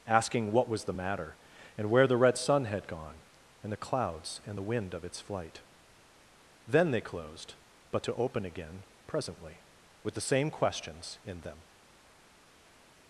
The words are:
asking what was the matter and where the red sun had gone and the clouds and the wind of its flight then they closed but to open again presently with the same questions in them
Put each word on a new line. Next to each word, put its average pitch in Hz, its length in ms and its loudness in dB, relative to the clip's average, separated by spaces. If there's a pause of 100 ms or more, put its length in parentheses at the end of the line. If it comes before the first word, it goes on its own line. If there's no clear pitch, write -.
asking 110 460 4
what 107 180 6
was 107 160 -2
the 98 80 -2
matter 90 440 -4 (420)
and 107 120 -2
where 127 180 8
the 123 100 4
red 123 200 8
sun 143 280 2
had 101 220 -4
gone 78 280 -10 (460)
and 107 100 -8
the 101 60 -6
clouds 90 680 -4
and 101 120 -8
the 98 80 -6
wind 101 300 -2
of 87 120 -10
its - 160 -12
flight 90 400 -10 (1040)
then 156 240 4
they 110 100 2
closed 80 540 -12 (360)
but 107 120 -2
to 117 120 -2
open 120 300 -2
again 87 400 -10 (220)
presently 85 520 -8 (440)
with 107 120 -6
the 104 60 -4
same 143 300 2
questions - 760 -4
in 90 160 -10
them 80 200 -14 (1500)